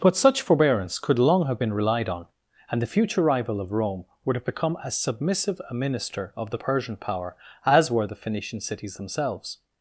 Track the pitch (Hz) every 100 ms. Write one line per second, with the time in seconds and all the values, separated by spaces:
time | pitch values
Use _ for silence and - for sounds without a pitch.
0 | 185 - 269 269 - 156 151 113 90 -
1 | - 120 131 185 139 120 113 104 104 117
2 | 101 87 85 _ _ _ - 127 117 202
3 | 226 - 160 131 117 104 92 107 107 95
4 | - _ - 123 - - 160 170 135 -
5 | - 113 156 196 - 185 - 120 139 123
6 | - - 95 - 107 117 - 135 117 104
7 | - 92 90 - - - - 147 156 117
8 | 104 110 113 107 - 110 - 104 104 -
9 | 95 - 139 95 - - _ _